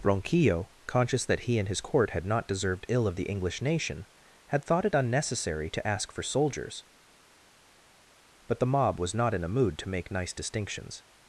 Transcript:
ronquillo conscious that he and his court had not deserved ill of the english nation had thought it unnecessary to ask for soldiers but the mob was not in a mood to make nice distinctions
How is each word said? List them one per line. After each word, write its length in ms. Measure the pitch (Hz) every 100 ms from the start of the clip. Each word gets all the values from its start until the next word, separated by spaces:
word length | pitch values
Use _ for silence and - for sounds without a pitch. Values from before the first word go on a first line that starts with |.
ronquillo 680 | 98 98 - 175 135 85 - - -
conscious 380 | 123 123 127
that 160 | - 90
he 180 | - 113
and 80 | 98
his 140 | 92
court 300 | - 147 101
had 140 | 85
not 220 | 90 113 -
deserved 380 | 95 98 92 -
ill 180 | 123 107
of 80 |
the 140 | 90 -
english 320 | 101 90 -
nation 440 | 127 160 - 76 104 - - - -
had 160 | 143
thought 200 | - 170
it 100 | 202
unnecessary 760 | 151 123 127 - 120 - 78 78
to 180 | - 107
ask 240 | 98 -
for 120 | -
soldiers 600 | - 127 147 - - - - - - - - - - - - - - - - - - - -
but 120 | 120
the 80 | 127
mob 320 | 139 120 82
was 140 | 87
not 220 | 110 117
in 100 | 98
a 40 | 85
mood 280 | 117 113 80
to 140 | 95
make 200 | 92 -
nice 220 | 95 90
distinctions 680 | - - 113 101 - 98 - - -